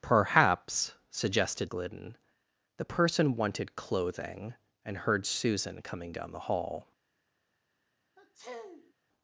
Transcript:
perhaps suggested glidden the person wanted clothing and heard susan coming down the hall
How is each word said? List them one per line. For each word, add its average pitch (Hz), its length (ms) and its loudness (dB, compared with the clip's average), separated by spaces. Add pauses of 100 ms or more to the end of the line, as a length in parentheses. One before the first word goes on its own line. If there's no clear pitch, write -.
perhaps - 920 4 (180)
suggested 95 600 0
glidden 92 520 -8 (600)
the - 80 -6
person 165 500 2
wanted 107 400 -2
clothing 92 800 -4 (300)
and 104 140 -8
heard 104 280 0
susan 95 560 -2
coming 87 300 -10
down 82 180 -8
the 85 160 -10
hall 82 400 -4 (2500)